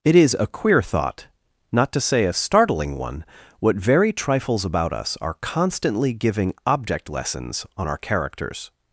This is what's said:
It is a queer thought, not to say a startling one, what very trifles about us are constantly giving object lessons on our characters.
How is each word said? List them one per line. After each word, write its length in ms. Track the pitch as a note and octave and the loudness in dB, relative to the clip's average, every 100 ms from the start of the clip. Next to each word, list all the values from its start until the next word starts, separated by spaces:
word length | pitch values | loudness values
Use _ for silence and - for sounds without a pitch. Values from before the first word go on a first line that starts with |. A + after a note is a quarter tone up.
It 120 | F#3 | 6
is 200 | F3 D3 - | 6 6 2
a 80 | G#2 | -4
queer 340 | - A3 E3 | 0 2 2
thought, 460 | - E2+ C2+ - - _ _ _ _ | 2 -2 -2 -8 -20 _ _ _ _
not 200 | A#2 C3 | 0 0
to 100 | C#3+ | -2
say 240 | - B2+ | 0 2
a 80 | F#2+ | 2
startling 640 | - - G3+ A3+ E2+ D2 C2+ | 0 2 2 2 0 -4 -6
one, 260 | B1+ C#2 - - - _ | -8 -10 -14 -20 -20 _
what 160 | A2 | 0
very 360 | G2+ G2 C#3+ A3 | 2 4 4 4
trifles 540 | G#3 - C3+ - A2+ | 0 -2 -2 0 -2
about 260 | G2 E2+ E2 | 0 -2 -2
us 240 | A#1+ - - | -4 -6 -6
are 160 | D#2+ - | -6 -6
constantly 720 | - D#3+ F#3 - D#3 G#2+ C3+ | -6 -2 -2 0 -2 0 -2
giving 440 | A2+ A2+ G#2+ F#2 - | 0 0 2 -2 -2
object 420 | - C#3+ A2 D2+ - | -2 -2 -2 -6 -4
lessons 600 | C#2 B1+ C#2 B1 - - - | -6 -6 -6 -8 -10 -10 -6
on 100 | |
our 120 | D#2+ C#2+ | -4 -4
characters. 760 | - G2 C#2 - C#2 - - _ _ | -2 -2 -2 -6 -8 -8 -16 _ _